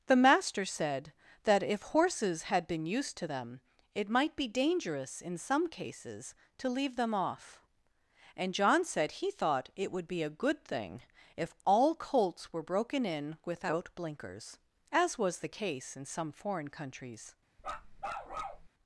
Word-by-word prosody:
The 265 - +9
master 260 - +7
said 150 -5 -3 0.3
that 205 -2 +6
'if 210 +2 -1
horses 305 - +2
had 180 - +3
been 160 -2 -3
used 270 - -2
to 175 - -4
them, 130 -5 -7 0.3
it 210 0 -2
might 260 +7 +3
be 290 -4 0
dangerous 255 - 0
in 175 +1 -7
some 275 - +1
cases - - -11 0.2
to 260 - -2
leave 265 +1 -1
them 235 -3 0
off'; 185 -4 -3 0.7
and 185 +3 -3
John 270 - +6
said 155 - -1
he 370 - 0
thought 400 - 0
it 195 0 -3
would 180 -1 -5
be 175 -2 -2
a 150 0 -6
good 305 - 0
thing - - -6 0.3
if 165 0 -5
all 255 +12 +7
colts 220 - 0
were 165 -1 -4
broken 225 - 0
in 155 -3 -5
without 170 -1 -3
blinkers, 160 -4 -10 0.3
as 335 +2 +3
was 185 -6 0
the 160 - -7
case 160 -13 -5
in 135 - -11
some 160 +2 -5
foreign 180 -3 -5
countries. 130 -6 -12
190 Hz, 155 wpm, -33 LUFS, 160-265 Hz, 0.7 s, The